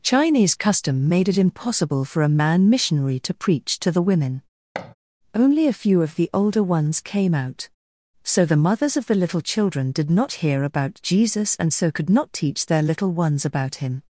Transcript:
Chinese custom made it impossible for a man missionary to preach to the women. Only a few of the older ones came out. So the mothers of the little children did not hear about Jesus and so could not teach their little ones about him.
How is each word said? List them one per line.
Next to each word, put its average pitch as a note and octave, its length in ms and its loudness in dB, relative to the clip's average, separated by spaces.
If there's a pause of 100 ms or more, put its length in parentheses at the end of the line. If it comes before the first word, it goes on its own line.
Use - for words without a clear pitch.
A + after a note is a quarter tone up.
Chinese C#4 520 2
custom C#3+ 520 -2
made F3+ 220 2
it F#3 80 0
impossible F3+ 680 0
for D#3 180 -2
a D3 60 2
man D#3 420 4
missionary C#3 480 0
to - 160 -6
preach - 440 -2
to F3+ 120 -2
the F3 100 0
women. D3 400 0 (920)
Only C#4 320 4
a B3 60 0
few F#3+ 280 2
of D#3 140 -2
the E3+ 180 0
older G#3 300 0
ones D#3+ 380 0
came F#3+ 340 0
out. C3 340 -6 (540)
So - 200 0
the D#3+ 140 2
mothers G#3 400 0
of C4 80 -4
the A3 100 0
little F3+ 260 -2
children D3 500 -2
did D3+ 180 -2
not G#3 320 0
hear C#3 220 0
about C#3+ 400 -4
Jesus G#3+ 540 0
and E3 140 0
so E3+ 200 -2
could D3+ 180 -6
not A#3+ 240 2
teach - 320 -4
their D#3 160 0
little D#3+ 300 -2
ones D#3+ 340 -2
about C#3 300 -4
him. C3 280 -8 (140)